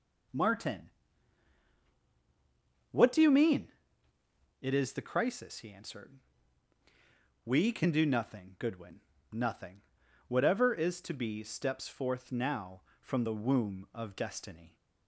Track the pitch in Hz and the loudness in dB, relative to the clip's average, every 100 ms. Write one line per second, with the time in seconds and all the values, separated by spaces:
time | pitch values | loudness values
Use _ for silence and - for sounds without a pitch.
0 | _ _ _ 131 196 214 147 92 80 _ | _ _ _ 0 2 2 -2 -6 -12 _
1 | _ _ _ _ _ _ _ _ _ _ | _ _ _ _ _ _ _ _ _ _
2 | _ _ _ _ _ _ _ _ _ 123 | _ _ _ _ _ _ _ _ _ 4
3 | 247 311 311 277 320 135 85 _ _ _ | 6 8 6 8 6 4 -2 _ _ _
4 | _ _ _ _ _ _ 131 139 135 - | _ _ _ _ _ _ -2 0 0 -6
5 | - 170 247 - - - 107 98 - 104 | -4 -2 -2 -6 -14 -14 -14 -16 -16 -16
6 | 104 135 _ _ _ _ _ _ _ _ | -18 -20 _ _ _ _ _ _ _ _
7 | _ _ _ _ - 135 214 - 175 151 | _ _ _ _ 0 2 2 2 0 2
8 | 156 123 110 104 92 95 120 90 90 92 | 2 0 -2 -12 -18 -6 -6 -6 -16 -20
9 | _ _ _ 110 120 - 92 101 _ _ | _ _ _ -4 -4 -4 -14 -16 _ _
10 | _ _ _ 123 147 196 247 - 170 170 | _ _ _ 4 4 4 0 2 -2 -2
11 | - 143 113 107 107 - 131 131 - - | -8 -4 -4 -4 -8 -4 -4 -4 -12 -6
12 | 127 123 - 123 131 127 92 92 _ _ | -4 -4 -4 -4 -2 -4 -8 -14 _ _
13 | - 131 113 110 113 135 107 95 92 113 | -4 -2 0 -2 2 2 0 -6 -10 -10
14 | 110 95 110 - - 82 85 _ _ _ | -10 -6 -6 -6 -12 -16 -20 _ _ _